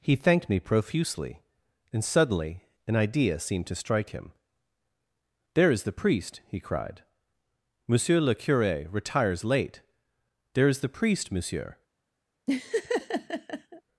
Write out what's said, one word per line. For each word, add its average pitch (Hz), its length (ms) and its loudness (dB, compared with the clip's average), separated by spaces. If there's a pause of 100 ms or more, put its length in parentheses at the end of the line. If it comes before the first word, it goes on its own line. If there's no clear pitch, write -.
He 143 120 2
thanked 175 340 2
me 98 100 2
profusely, 107 840 -2 (500)
and 110 100 -2
suddenly 92 600 0 (240)
an 113 80 0
idea 110 440 2
seemed 90 280 -4
to 90 80 -6
strike 107 340 -2
him. - 240 -12 (1200)
"There 165 180 6
is 107 120 0
the - 140 -4
priest," 147 500 0
he 98 120 -8
cried; 71 440 -6 (840)
"Monsieur 120 320 4
le 139 140 2
curé 101 580 0
retires 101 520 0
late. 113 380 -2 (720)
There 131 140 4
is 135 120 2
the 131 100 -4
priest, - 420 0
Monsieur." 85 460 -6 (2250)